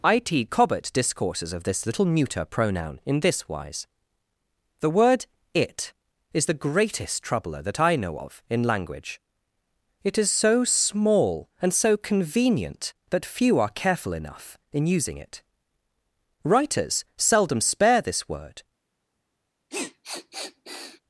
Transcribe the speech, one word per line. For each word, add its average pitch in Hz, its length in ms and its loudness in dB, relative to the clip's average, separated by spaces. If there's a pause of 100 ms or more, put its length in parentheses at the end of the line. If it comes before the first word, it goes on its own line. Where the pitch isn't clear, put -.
I 196 140 4
T. 147 280 0
Cobbett 135 480 2
discourses 92 600 -2
of 85 100 -8
this - 220 -2
little 151 200 2
neuter 156 380 0
pronoun 87 600 -2
in 139 140 0
this 175 280 0
wise: 73 380 -10 (920)
"The 156 100 0
word 226 380 2 (260)
it - 400 -2 (400)
is 156 140 0
the 170 80 0
greatest 151 680 -2
troubler 82 400 -4
that 98 200 -4
I 170 160 4
know 87 200 -4
of - 320 -14
in 117 140 0
language. 87 580 -4 (840)
It 196 120 -2
is 208 140 2
so 233 340 4
small 196 840 2 (140)
and 180 100 2
so 214 240 2
convenient 196 960 0 (160)
that 180 160 -2
few 240 340 2
are 104 140 2
careful 175 400 -2
enough 78 460 -10 (120)
in 147 140 0
using 165 320 0
it. - 260 -16 (1040)
Writers 202 600 0 (120)
seldom 185 420 2
spare 220 440 4
this - 260 -6
word. 76 380 -12 (2500)